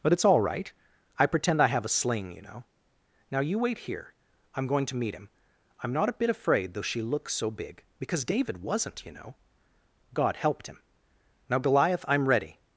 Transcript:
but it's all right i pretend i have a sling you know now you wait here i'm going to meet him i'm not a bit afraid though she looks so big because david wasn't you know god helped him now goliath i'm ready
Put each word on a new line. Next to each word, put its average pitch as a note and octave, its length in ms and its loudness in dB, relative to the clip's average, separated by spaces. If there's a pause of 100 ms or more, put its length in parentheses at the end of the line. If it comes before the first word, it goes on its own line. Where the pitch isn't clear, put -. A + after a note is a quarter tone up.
but D#3+ 120 4
it's F3 120 2
all F3 160 8
right F#2+ 300 -2 (460)
i C#3 80 6
pretend D#3 360 2
i C3+ 60 8
have A#2+ 180 0
a A2 40 -4
sling G#2 440 -2
you E2+ 80 -14
know G#2+ 240 -16 (680)
now C3+ 80 -2
you D#3+ 200 -2
wait A#3+ 180 -2
here - 360 -10 (420)
i'm C3+ 120 -2
going C#3 200 0
to C3 80 -8
meet A#2 180 -4
him G2+ 160 -16 (540)
i'm A#2+ 100 -4
not E3+ 160 0
a A#3+ 40 -2
bit A#3 180 -2
afraid G#2+ 440 0
though G2+ 80 -6
she A#2 200 -4
looks B2 320 -4
so A2 180 -2
big E2 320 -10 (160)
because C3+ 260 -4
david F3+ 360 -2
wasn't D3+ 440 -4
you D#2+ 60 -12
know - 240 -16 (800)
god C3+ 220 2
helped - 320 -2
him - 140 -16 (720)
now B2+ 100 2
goliath C#3+ 480 4
i'm C#3 200 4
ready G#2 320 2 (160)